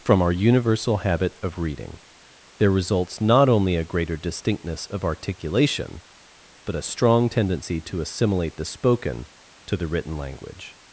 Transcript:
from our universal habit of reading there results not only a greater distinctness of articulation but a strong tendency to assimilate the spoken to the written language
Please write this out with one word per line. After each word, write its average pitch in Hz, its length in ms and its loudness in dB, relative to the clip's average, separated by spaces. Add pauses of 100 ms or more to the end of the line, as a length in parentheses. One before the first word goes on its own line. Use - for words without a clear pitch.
from 101 160 4
our 87 120 2
universal 110 640 2
habit 90 460 -2
of 87 160 -6
reading 62 400 -6 (580)
there 101 140 4
results 92 500 0
not 120 260 6
only 101 280 4
a 82 80 0
greater 82 340 -2
distinctness 82 720 -4
of 95 160 -6
articulation 90 960 -2 (640)
but 85 100 -4
a 78 60 -4
strong 117 480 2
tendency 90 540 0
to - 180 -8
assimilate 90 560 -2
the 78 100 -6
spoken 78 600 -2 (400)
to 101 100 -2
the 82 120 -4
written 80 280 -4
language - 600 -12 (140)